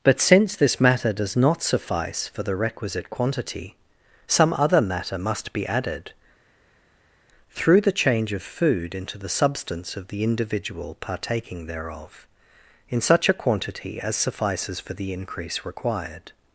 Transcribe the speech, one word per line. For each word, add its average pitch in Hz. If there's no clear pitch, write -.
But 135
since 196
this -
matter 127
does 101
not 139
suffice -
for -
the 98
requisite 98
quantity, 123
some 165
other 156
matter 92
must 104
be 101
added, 101
through 185
the 202
change 113
of 95
food 95
into 92
the 95
substance -
of 90
the 101
individual 104
partaking 92
thereof, 80
in 120
such -
a 190
quantity 98
as 110
suffices -
for -
the 95
increase 92
required. 87